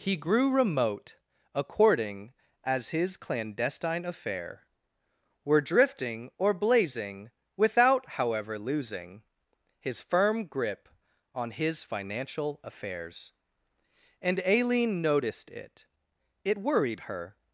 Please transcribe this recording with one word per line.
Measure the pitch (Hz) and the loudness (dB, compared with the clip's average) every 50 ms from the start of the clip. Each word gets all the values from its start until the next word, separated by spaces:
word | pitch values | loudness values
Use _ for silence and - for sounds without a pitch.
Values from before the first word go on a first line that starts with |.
He | - 190 196 | -2 -4 -4
grew | 156 143 160 208 240 269 277 | -2 0 0 2 2 2 2
remote | 262 269 254 208 156 135 123 110 104 - _ - - _ _ _ _ _ _ _ _ | 2 2 2 2 2 2 0 0 -2 -4 _ -20 -20 _ _ _ _ _ _ _ _
according | 143 139 - - - 214 226 180 123 110 104 101 98 101 120 _ _ _ _ _ _ - | -4 -4 -4 4 6 6 6 6 4 0 -4 -6 -10 -14 -16 _ _ _ _ _ _ -2
as | 131 131 131 117 - | -2 -2 0 -2 -2
his | - 160 175 190 185 | 0 0 -2 -2 -4
clandestine | - - - 147 120 110 110 104 104 117 139 - - - 165 165 175 175 | -10 -6 -4 -4 -4 -4 -4 -2 -2 -2 -2 -2 -4 -4 -4 -4 -4 -6
affair | 180 170 - - 110 98 90 85 85 - - _ _ _ _ _ _ _ _ _ _ _ _ _ _ _ _ _ | -8 -10 -6 -6 -6 -4 -4 -6 -8 -12 -16 _ _ _ _ _ _ _ _ _ _ _ _ _ _ _ _ _
were | 143 151 151 | 4 4 4
drifting | 139 - 165 226 269 262 - - 131 120 113 113 117 135 _ - | 4 4 6 6 6 4 2 -6 -6 -6 -6 -8 -10 -14 _ 0
or | 185 208 202 | 0 0 2
blazing, | 170 202 220 247 240 190 135 - 120 104 101 98 98 104 117 _ _ _ _ _ | 2 2 4 4 4 4 2 -2 -4 -4 -6 -8 -10 -14 -16 _ _ _ _ _
without, | - 208 220 - 240 240 254 269 - - - - | 0 0 4 6 6 6 6 4 2 -2 -8 -4
however, | - 127 120 113 110 104 107 107 | -2 0 0 0 -2 -4 -4 -8
losing | 107 104 120 147 151 127 110 107 90 87 87 95 110 _ _ _ _ _ _ _ _ _ _ _ _ | -6 -4 -2 -2 -2 -2 -4 -6 -6 -8 -10 -16 -20 _ _ _ _ _ _ _ _ _ _ _ _
his | _ 139 117 - | _ -4 -4 -4
firm | - _ - 180 196 208 220 226 214 | -2 _ 2 4 4 4 2 -2 -6
grip | 156 - 135 120 107 98 _ _ _ _ _ _ _ _ _ _ _ _ | -6 -4 -2 -2 -2 -4 _ _ _ _ _ _ _ _ _ _ _ _
on | 127 120 117 | -6 -6 -6
his | 107 127 156 160 160 - - | -4 -4 -2 -2 -2 -4 -6
financial | - 113 101 98 98 104 117 135 - - - 147 151 143 - - | -6 -8 -6 -6 -6 -6 -6 -6 -6 -6 -4 -4 -4 -6 -8 -14
affairs, | 110 - - - 101 92 87 85 85 85 - - - _ _ _ _ _ _ _ _ _ _ _ _ _ _ _ _ _ _ | -16 -12 -10 -8 -8 -8 -8 -8 -10 -10 -12 -14 -14 _ _ _ _ _ _ _ _ _ _ _ _ _ _ _ _ _ _
and | - 180 185 185 | -2 -2 -2 0
Aileen | 180 185 202 240 247 240 240 240 233 233 202 175 165 | 2 2 2 2 4 2 2 2 2 2 0 0 2
noticed | 156 147 143 127 110 - - - - | 2 2 2 2 0 -4 -6 -12 -12
it. | - 107 101 - _ - - _ _ _ _ _ _ _ _ _ _ _ _ | -12 -14 -14 -14 _ -20 -20 _ _ _ _ _ _ _ _ _ _ _ _
It | 190 214 | -2 -2
worried | 202 196 269 302 220 147 120 110 - | 0 0 0 2 2 2 2 -2 -4
her. | - - 101 90 85 95 _ _ _ _ | -6 -8 -8 -8 -8 -10 _ _ _ _